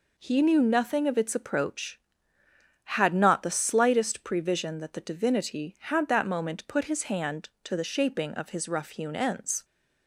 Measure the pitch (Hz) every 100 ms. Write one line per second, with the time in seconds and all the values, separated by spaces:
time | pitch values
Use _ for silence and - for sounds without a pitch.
0 | _ _ - 254 311 311 233 233 233 294
1 | 294 240 220 240 - 151 143 - - -
2 | _ _ _ _ _ _ _ _ - -
3 | 190 185 196 - 170 - - 220 240 233
4 | 220 - - 175 165 175 165 160 156 -
5 | - 165 233 247 - 151 151 _ - 311
6 | 302 233 196 175 165 160 - 285 285 302
7 | - 185 151 151 - _ - 175 165 -
8 | 277 269 151 - 156 175 160 165 151 -
9 | 156 151 262 - - - _ _ _ _